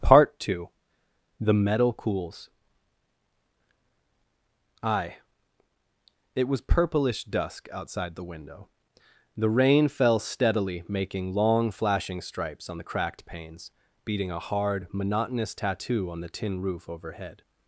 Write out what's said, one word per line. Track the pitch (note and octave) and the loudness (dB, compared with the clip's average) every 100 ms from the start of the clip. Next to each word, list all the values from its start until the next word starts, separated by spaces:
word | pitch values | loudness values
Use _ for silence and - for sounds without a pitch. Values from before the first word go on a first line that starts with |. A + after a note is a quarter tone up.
PART | - C#3 C#3+ _ | 12 10 10 _
TWO: | - F2+ F2 _ _ _ _ _ _ _ | -4 -4 -6 _ _ _ _ _ _ _
THE | G#2+ | 4
METAL | G#2+ G2+ A2 B2 | 4 4 4 2
COOLS | A2+ A2+ G2 E2+ - - _ _ _ _ _ _ _ _ _ _ _ _ _ _ _ _ _ _ _ _ _ _ _ | 2 -2 -2 -4 -12 -20 _ _ _ _ _ _ _ _ _ _ _ _ _ _ _ _ _ _ _ _ _ _ _
I | A2+ G#2 F2 - _ _ _ _ _ _ _ _ _ _ _ | -2 -2 -4 -12 _ _ _ _ _ _ _ _ _ _ _
It | C3 B2+ | -4 -2
was | C3+ | -2
purplish | - - E3+ D3+ C3+ A2 | 2 4 4 0 0 -4
dusk | - G#2 D#2 - - | -4 -4 -4 -10 -12
outside | F#2+ E2+ - F2 | -12 -8 -8 -8
the | F2 | -10
window. | F2 D#2+ D2 F2 - _ _ _ _ _ _ - | -12 -12 -14 -18 -20 _ _ _ _ _ _ -2
The | A2 | 2
rain | A2+ C3 D3 D3 | 4 6 6 4
fell | - A#2+ A2 | 2 2 2
steadily | - - A#2 G#2+ F#2+ F2 E2+ | -2 0 0 2 -2 -6 -6
making | G2+ F#2+ G2 F#2 | -4 -4 -6 -4
long | F#2+ A2 A2+ A2+ | 0 2 2 0
flashing | - A2 G2 - F2+ | -2 -2 -2 -4 -10
stripes | - - E2 D2+ - | -10 -8 -8 -10 -12
on | E2+ | -12
the | |
cracked | E2 G2+ E2+ - | -6 -4 -4 -8
panes, | - E2+ D#2+ E2 - _ _ _ | -16 -14 -14 -16 -20 _ _ _
beating | - G#2 F#2 | -6 -4 -4
a | E2+ | -6
hard | - G2+ G2+ G2 F2+ | -4 -2 0 -2 -4
monotonous | G2 G2 G#2 A2+ B2 A2 | -4 -2 -2 -2 -4 -6
tattoo | - G2+ F#2 - A#2 F#2 | -4 -6 -4 -4 -4 -2
on | E2+ | -8
the | E2+ | -10
tin | - G#2+ F#2+ | -6 -6 -4
roof | F#2+ E2+ - | -4 -6 -10
overhead. | E2 E2 D#2 F2+ D#2 _ _ | -12 -12 -12 -14 -14 _ _